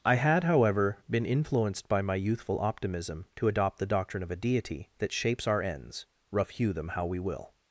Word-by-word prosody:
I 125 - +6
had, 155 +7 +4
however, 105 - +4
been 115 0 0
influenced 120 -6 0
by 100 -2 +3
my 95 -1 -1
youthful 105 +5 -1
optimism 90 -5 -3
to 115 - 0
adopt 100 -2 +2
the 95 - -2
doctrine 95 -1 -1
of 85 - -9
a - - -3
deity 120 +4 -2
that - - -2
shapes 120 +2 0
our 105 -2 +3
ends, 75 -11 -7 0.2
rough - - +1
hew 110 -5 0
them 80 -1 -6
how 90 0 -2
we 90 +1 -3
will." 95 +2 -6
100 Hz, 205 wpm, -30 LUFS, 95-115 Hz, 0.2 s, I